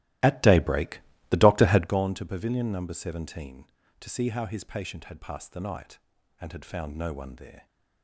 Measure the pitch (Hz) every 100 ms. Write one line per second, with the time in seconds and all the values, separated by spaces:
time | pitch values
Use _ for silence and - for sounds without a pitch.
0 | _ _ 127 - 113 87 76 71 - -
1 | _ _ _ 87 104 101 101 101 85 98
2 | 95 98 90 92 110 123 120 95 87 82
3 | 92 82 78 - 69 65 - _ _ _
4 | 101 - 120 113 107 104 - 107 95 85
5 | - 76 - 73 - 87 101 80 - -
6 | _ _ _ _ 82 82 - 90 76 76
7 | 85 69 67 64 73 - _ _ _ _